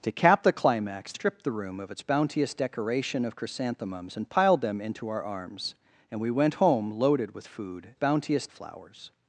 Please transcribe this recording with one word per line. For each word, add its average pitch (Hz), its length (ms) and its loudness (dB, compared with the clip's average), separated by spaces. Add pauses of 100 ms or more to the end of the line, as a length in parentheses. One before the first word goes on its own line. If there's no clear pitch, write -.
To 113 80 0
cap 175 300 6
the 190 100 6
climax 104 600 0
stripped - 320 -6
the 135 80 -2
room 98 280 -6
of 98 120 -10
its - 100 -12
bounteous 143 520 0
decoration 123 720 -2
of 117 120 -4
chrysanthemums 104 800 -6
and 110 120 -6
piled 190 340 4
them 104 200 -2
into 110 260 -6
our 107 140 -4
arms 95 540 -8 (340)
and 107 100 -6
we 113 100 0
went 143 260 2
home 117 360 4
loaded 117 420 2
with 104 120 -14
food 95 500 -10
bounteous 143 560 0
flowers. - 600 -16 (180)